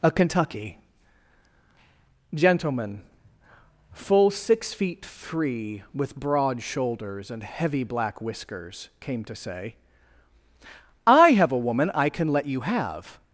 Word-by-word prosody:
A 165 - +7
Kentucky" 160 - -1 1.5
gentleman," 145 - +1 0.9
full 200 0 +4
six 205 +3 0
feet 185 -4 -5
three, 115 -10 -6
with 140 0 -5
broad 135 -3 -1
shoulders 110 -6 -6
and 115 -3 -10
heavy 145 +3 -3
black 110 -3 -5
whiskers, 115 0 -10
came 120 -5 -7
to 110 - -12
say:" 100 +4 -10 1.3
I 315 +8 +10
have 180 - +5
a 130 - +1
woman 120 -1 0
I 145 -1 +2
can 160 +2 -2
let 145 -1 0
you 130 -2 -4
have - - -5
135 Hz, 115 wpm, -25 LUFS, 115-165 Hz, 1.5 s, I